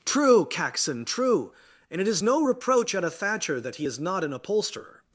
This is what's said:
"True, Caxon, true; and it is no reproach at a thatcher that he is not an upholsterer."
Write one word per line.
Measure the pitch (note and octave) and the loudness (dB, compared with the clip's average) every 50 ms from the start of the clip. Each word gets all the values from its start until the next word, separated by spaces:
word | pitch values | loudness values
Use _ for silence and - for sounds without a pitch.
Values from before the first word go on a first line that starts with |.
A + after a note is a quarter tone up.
| _ | _
"True, | - - C4+ D4 C4+ B3 G#3+ D3+ | 0 0 4 6 8 6 6 6
Caxon, | - - F3 D#3+ C3 - - - - C3+ A#2 A#2 | 2 -2 -4 -4 -4 -2 -2 -2 -2 -2 -6 -6
true; | - - A#3 B3+ C4 A#3 D#3+ A2 - - - - - - _ _ _ | -6 -2 0 2 2 2 2 0 -4 -12 -20 -20 -20 -20 _ _ _
and | D#3 F3 | -6 -2
it | G3 | 0
is | G#3+ G#3+ E3+ | 0 0 0
no | G3 A3+ C4 D#4+ | 2 2 2 4
reproach | D#4 C4 B3 B3+ - B3 C4 B3 A3+ A#3 - | 2 2 0 0 0 2 2 2 2 2 -2
at | F#3+ E3+ | -2 -2
a | E3 | -2
thatcher | E3 - G3 G3+ A3 G#3+ - - D3 B2 | -4 -4 -4 -4 -4 -4 -2 -4 -4 -4
that | A#2 B2+ A#2+ | -4 -8 -8
he | - D3+ | -6 -6
is | C3+ A#2 B2+ | -6 -4 -4
not | D3+ F3 F#3+ F#3+ E3 | -4 -4 -2 -2 -2
an | D3 | -4
upholsterer." | C3+ B2 - - G#3 G#3+ - - - - - - - - _ _ | -4 -8 -4 0 0 0 0 -2 -8 -10 -14 -16 -20 -20 _ _